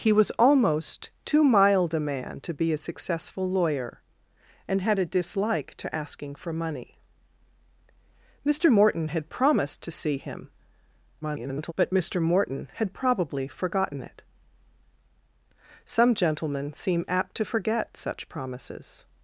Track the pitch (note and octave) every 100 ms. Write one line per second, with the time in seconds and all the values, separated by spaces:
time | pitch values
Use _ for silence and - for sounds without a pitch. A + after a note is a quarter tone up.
0 | A3 G#3 G#3 - C4 C#4+ G#3 D#3 E3 -
1 | - _ - D4+ D4 A3 G3 G3 F3 E3
2 | D3 C#3 C3 C#3 - D3 E3 D3+ - -
3 | - E3 - - F#3 F#3 E3+ C#3+ B2 -
4 | _ _ _ _ _ _ - F#3+ F#3+ G3
5 | F3+ F#3 F3 G3 G#3+ F3 - - - D#3
6 | D3 - C#3+ C#3 F3 D#3+ E3 C#3+ - _
7 | _ _ _ _ _ _ _ _ _ _
8 | _ _ _ _ C#4+ D4 E4 G#3+ G#3+ -
9 | D#3 D#3+ D3+ - C4+ B3 C#3+ - - -
10 | D#3 C#3 - - C#3+ _ _ _ _ _
11 | _ _ D#3 C#3+ C3 C#3 D#3 E3 F3 F#3
12 | - F3+ E3 F3+ - C3+ C3+ - G#3+ -
13 | B3+ G#3+ D#3+ C#3 C3+ - F3 F#3+ F#3+ C#3+
14 | - - _ _ _ _ _ _ _ _
15 | _ _ _ _ _ _ - - - -
16 | B3 A3+ E3 D3+ D#3 C#3 C#3+ - - E3+
17 | - F#3 - - G#3 A3 F#3+ A3+ - -
18 | - - - D#3+ C3 B2 - - - -
19 | - _